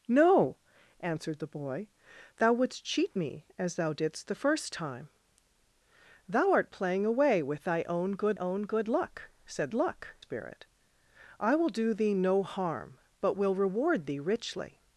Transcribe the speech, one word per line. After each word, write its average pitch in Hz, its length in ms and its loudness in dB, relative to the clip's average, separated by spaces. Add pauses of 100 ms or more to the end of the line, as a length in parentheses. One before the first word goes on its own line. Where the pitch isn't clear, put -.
"No," 277 500 6 (420)
answered 160 380 -4
the 151 160 -8
boy, 143 340 -6 (500)
"thou 226 160 4
wouldst 247 300 -2
cheat - 320 -2
me 151 300 -6 (140)
as 180 160 -4
thou 160 180 -2
didst - 360 -4
the 196 120 -6
first 302 320 0
time." 147 360 -10 (1160)
"Thou 294 240 2
art 247 200 2
playing 190 340 0
away 233 380 4
with 147 220 -6
thy 165 180 0
own 180 320 -2
good 208 240 0
own 190 300 -4
good 220 220 -2
luck," - 420 -4 (160)
said 147 280 -4
luck - 460 -4
spirit; - 460 -12 (760)
"I 220 160 2
will 330 140 2
do 226 240 0
thee 208 220 2
no 190 280 2
harm 147 560 -6 (220)
but 185 140 2
will 196 200 0
reward 202 520 0
thee 143 120 -4
richly." 180 600 -6 (160)